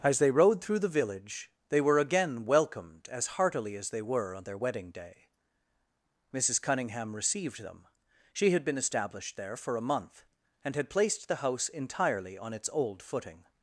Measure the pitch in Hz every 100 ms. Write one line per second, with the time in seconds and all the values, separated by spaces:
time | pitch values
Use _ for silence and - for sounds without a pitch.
0 | 143 139 139 131 190 208 - 214 190 156
1 | 113 98 101 - - _ _ 147 143 147
2 | 143 185 175 120 110 147 156 110 85 80
3 | - 123 - - 185 147 107 101 98 113
4 | 107 127 98 95 95 98 123 117 90 90
5 | 87 - _ _ _ _ _ _ _ _
6 | _ _ _ 131 127 120 - 131 120 117
7 | 110 107 - 202 165 110 92 87 _ _
8 | _ _ _ - 202 175 143 139 - 120
9 | 101 101 - - 98 117 - 117 120 139
10 | 90 - _ _ _ _ 139 147 139 190
11 | 214 - - 165 139 127 - 156 131 -
12 | 175 104 92 95 113 110 - 156 120 95
13 | - 131 101 82 _ _